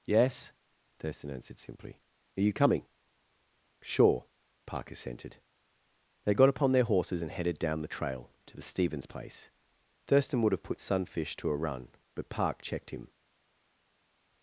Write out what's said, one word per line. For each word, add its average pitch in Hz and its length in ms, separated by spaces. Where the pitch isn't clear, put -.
"Yes," 117 480
Thurston 73 300
answered 64 300
simply. - 420
"Are 95 40
you 101 120
coming?" 107 340
"Sure," 87 440
Park - 260
assented. - 500
They 104 80
got 135 160
upon 135 220
their 127 120
horses 92 400
and 80 100
headed 85 280
down 78 220
the 76 60
trail 67 440
to - 100
the 71 60
Stevens 78 440
place. - 440
Thurston 135 360
would 104 100
have 92 100
put - 180
Sunfish 87 560
to 82 120
a 73 80
run, 69 320
but - 140
Park 90 320
checked - 300
him. 57 180